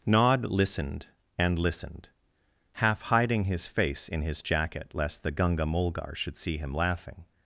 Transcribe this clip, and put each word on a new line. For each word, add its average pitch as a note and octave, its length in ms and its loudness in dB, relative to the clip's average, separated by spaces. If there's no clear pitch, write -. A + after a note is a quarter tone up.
Nod A#2 400 6
listened E2 640 0
and F2 220 2
listened, - 500 -2
half A2 300 0
hiding A#2 400 2
his F#2 240 -2
face D2 400 -2
in D#2+ 160 -2
his D2+ 180 -4
jacket - 540 -2
lest D2+ 260 -2
the D#2 100 -2
Gunga E2+ 340 2
mulgar E2+ 500 -2
should - 220 -8
see D#2+ 200 -4
him C#2 160 -6
laughing. E2 520 -4